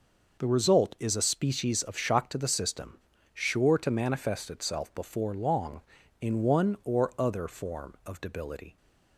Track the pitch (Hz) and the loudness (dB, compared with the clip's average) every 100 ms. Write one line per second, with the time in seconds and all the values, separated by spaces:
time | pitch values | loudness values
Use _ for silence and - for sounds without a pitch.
0 | _ _ _ _ 123 123 117 190 107 - | _ _ _ _ 2 4 8 6 6 -2
1 | 117 107 - - 143 131 123 110 - - | -4 0 -2 0 0 0 0 0 -4 -6
2 | - 117 - 135 135 - 90 - - - | 2 2 2 -6 -2 -2 -2 -6 -14 -18
3 | _ _ _ - - 117 131 156 - 113 | _ _ _ -6 -2 2 4 4 2 0
4 | 123 131 - 98 - 85 - 80 71 - | 0 -2 -2 -4 -8 -8 -6 -4 -6 -8
5 | 90 113 107 98 123 160 80 76 _ - | -8 -4 -4 -2 -2 -2 -4 -12 _ -20
6 | _ _ 113 113 113 151 190 202 - 120 | _ _ -2 0 4 4 2 -2 -2 0
7 | 123 - 123 98 85 - 92 82 67 - | 0 0 -2 -2 -8 -8 -8 -8 -10 -14
8 | - 92 92 85 76 71 78 _ _ _ | -14 -10 -8 -8 -8 -10 -14 _ _ _
9 | _ | _